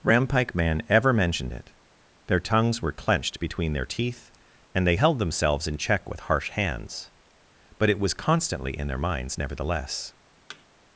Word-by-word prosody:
Rampike 125 +1 +3
man 80 -2 +1
ever 110 +5 +6
mentioned 85 - 0
it - - -13 0.5
their 90 - +3
tongues 115 +5 +2
were - - -2
clenched - - 0
between 85 -1 -3
their 70 -3 -2
teeth 120 - -5 0.4
and 90 -1 +2
they 85 - +5
held 155 - +4
themselves 75 -5 0
in 75 -1 -4
check 75 - 0
with - - -10
harsh - - -1
hands - - -4 0.7
but 110 - +4
it 105 - +3
was 100 -4 +1
constantly 155 - 0
in 70 - -5
their 65 -2 -4
minds, 70 -4 -3
nevertheless. - - -4
90 Hz, 160 wpm, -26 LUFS, 75-115 Hz, 0.7 s, ever